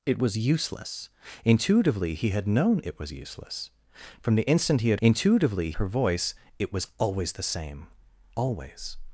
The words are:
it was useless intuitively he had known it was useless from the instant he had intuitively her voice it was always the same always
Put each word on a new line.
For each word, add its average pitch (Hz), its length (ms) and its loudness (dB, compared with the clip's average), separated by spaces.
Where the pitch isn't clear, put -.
it 120 140 0
was 110 180 0
useless - 720 -4
intuitively 113 680 4
he 107 140 -2
had 98 180 -2
known 151 360 2
it - 140 -8
was 76 140 -8
useless - 580 -14
from 113 140 2
the 110 140 2
instant 147 340 2
he 113 100 2
had 101 100 2
intuitively 113 720 4
her 101 120 0
voice 95 480 -2
it 98 140 -2
was 92 160 -4
always 98 360 -2
the - 80 -10
same 76 440 -8
always 113 600 -6